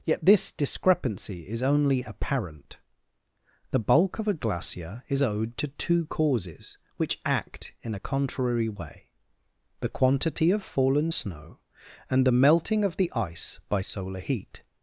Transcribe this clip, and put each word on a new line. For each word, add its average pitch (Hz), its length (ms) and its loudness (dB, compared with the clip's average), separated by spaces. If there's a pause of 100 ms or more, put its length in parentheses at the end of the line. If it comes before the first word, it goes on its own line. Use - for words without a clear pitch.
Yet 156 220 -2
this 196 260 6
discrepancy 117 960 0
is 113 140 -4
only 139 420 2
apparent. 104 760 -4 (920)
The 127 80 2
bulk 139 400 2
of 208 80 -2
a 208 60 0
glacier 95 760 -4
is 135 140 0
owed 113 360 -2
to 151 100 -2
two 170 400 0
causes, 127 680 -2 (200)
which - 280 -2
act - 560 -4
in 113 140 -4
a 101 40 -4
contrary 123 720 0
way: 98 420 -10 (720)
the 120 80 -2
quantity 139 600 2
of 208 120 -2
fallen 139 480 0
snow, 82 520 -4 (500)
and 131 160 4
the 123 120 4
melting 170 460 4
of 180 140 -2
the 190 160 0
ice 85 440 -4 (120)
by 98 100 2
solar 95 420 -4
heat. - 440 -6 (180)